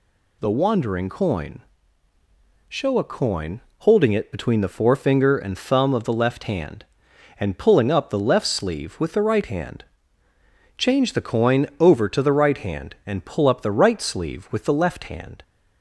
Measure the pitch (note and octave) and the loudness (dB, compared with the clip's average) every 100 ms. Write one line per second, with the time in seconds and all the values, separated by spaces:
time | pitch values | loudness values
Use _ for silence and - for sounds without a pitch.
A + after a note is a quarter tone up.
0 | _ _ _ _ G#2 A2+ F#3+ G#3 A#2+ F2+ | _ _ _ _ -2 0 0 0 0 -4
1 | F#2+ - F#3 F#2+ D2 B2 _ _ _ _ | -4 -2 -2 -2 -4 -14 _ _ _ _
2 | _ _ _ _ _ _ _ - C4+ A#3+ | _ _ _ _ _ _ _ -6 -2 0
3 | D#3+ - B2+ E2+ D#2 G#2 _ _ - A3 | -2 -2 -2 -2 -4 -10 _ _ 4 6
4 | B2+ G2+ - A2 - A2+ F#2+ - A2+ C3+ | 4 2 -4 -6 0 0 0 2 2 2
5 | C#3 C#3 C3+ C#3 G2+ F#2 - C3 C#3 B2+ | 2 4 4 2 -2 -10 0 2 2 0
6 | G#2+ A#2 A#2 - - F#2+ D2+ - - _ | -2 0 -2 -2 -8 -6 -8 -14 -20 _
7 | _ _ - - G2+ F#2 - F#3 A#2 D#3+ | _ _ -20 -6 -4 0 4 4 4 0
8 | - G#2 G#2 G3 - - G2 D#2 D2 - | 0 -2 2 0 0 -6 -6 -6 -8 -6
9 | D#3+ G#3+ G#3+ A3 - F#2 C#2 - - _ | -4 -2 0 -2 -2 -8 -8 -14 -20 _
10 | _ _ _ _ _ _ _ - - C#4 | _ _ _ _ _ _ _ -4 0 0
11 | A#3+ - - A#2 A#2+ C3+ D3 - F3 C3 | 0 -2 -2 0 2 2 0 4 4 4
12 | G#2 - C#3 C#3+ D3 C#3 G2 D2 D2+ - | 2 0 0 2 2 0 -6 -10 -12 -16
13 | - G2+ - - C#3 B2 G#2+ G#2 G#3 A3 | -8 -8 -6 0 2 2 -2 2 2 2
14 | - F#2+ D#2+ C2 - A2 - D3 E3+ - | -8 -6 -8 -8 -8 -6 -2 0 -2 -4
15 | - D#2+ - B2 - _ _ _ | -14 -14 -14 -20 -20 _ _ _